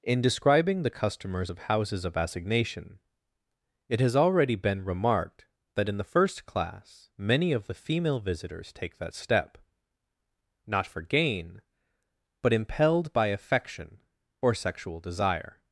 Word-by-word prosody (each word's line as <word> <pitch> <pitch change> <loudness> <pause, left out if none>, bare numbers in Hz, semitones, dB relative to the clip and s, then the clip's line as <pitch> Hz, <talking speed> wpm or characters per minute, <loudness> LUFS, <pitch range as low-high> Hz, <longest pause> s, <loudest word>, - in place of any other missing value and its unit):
In 125 +1 +1
describing 150 - +4
the - - +1
customers 95 -4 -4
of 85 +1 -10
houses 105 -3 -1
of 85 - -5
assignation, 100 +4 -2 0.9
it - - 0
has 130 0 +3
already 145 -6 +5
been 100 -1 -2
remarked 95 +1 -1 0.3
that 105 0 0
in 100 - -4
the 105 - -4
first 180 - +2
class - - -7
many 130 - +3
of 110 -7 -1
the - - -7
female 155 -4 -1
visitors 90 -6 -7
take - - -10
that - - -9
step, - - 0 1.1
not - - 0
for 80 - -10
gain, 100 - 0 0.8
but 125 - +4
impelled 155 +9 +2
by 110 -2 +3
affection 100 0 -3 0.4
or - - +4
sexual 80 - -6
desire. 90 +1 -3
105 Hz, 135 wpm, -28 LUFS, 95-140 Hz, 1.1 s, already